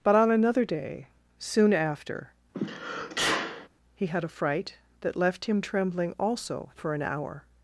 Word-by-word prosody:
But 205 Hz, 0 st, +7 dB
on 225 Hz, +1 st, +8 dB
another 235 Hz, +2 st, +5 dB
day, 165 Hz, -7 st, -6 dB, 0.3 s
soon 210 Hz, -, +5 dB
after, 150 Hz, -, -2 dB, 1.6 s
he 195 Hz, -2 st, -2 dB
had 175 Hz, 0 st, -2 dB
a -, -, -2 dB
fright 160 Hz, +3 st, -2 dB, 0.2 s
that -, -, -2 dB
left 180 Hz, +1 st, +1 dB
him 210 Hz, -3 st, +2 dB
trembling 185 Hz, -3 st, -1 dB
also 215 Hz, +3 st, -3 dB
for 155 Hz, -2 st, -4 dB
an 150 Hz, -, -3 dB
hour. 140 Hz, -, -5 dB
185 Hz, 140 wpm, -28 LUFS, 160-210 Hz, 1.6 s, on